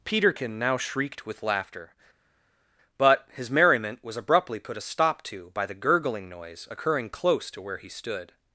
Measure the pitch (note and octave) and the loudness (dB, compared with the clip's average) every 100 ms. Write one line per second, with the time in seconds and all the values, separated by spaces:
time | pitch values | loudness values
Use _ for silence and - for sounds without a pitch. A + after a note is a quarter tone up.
0 | - G#3+ G3 - A#2+ A2 B2 C3 - C3+ | -2 2 2 2 -6 -2 0 0 -2 -4
1 | C#3 - A2 G#2+ G#2+ G2 F#2+ F#2 E2 _ | -4 -6 -10 -4 0 0 -2 -12 -16 _
2 | _ _ _ _ _ _ _ _ _ _ | _ _ _ _ _ _ _ _ _ _
3 | C3+ C3+ - - A#2 C#3+ F3 B2 G#2+ B2 | 6 6 2 -12 -2 4 6 6 0 -8
4 | A#2 A2 G#2 E3+ - A2 - G#2+ - - | -10 -8 4 4 4 -8 -6 -10 -8 0
5 | D#3+ D#3 - G2 F2 G2+ G2 G2 B2+ E3+ | 0 0 -10 -12 -8 -6 -6 -4 0 2
6 | C#3 G#2+ F#2 F2 E2+ E2 - A2+ D#3 D3 | 0 -6 -8 -12 -14 -14 -14 -6 -2 -2
7 | A2+ - F3 C#3 - - G2 F#2 F#2+ - | -4 -2 0 0 -2 -12 -10 -10 -12 -12
8 | A#2 G2+ F2+ _ _ | -8 -8 -10 _ _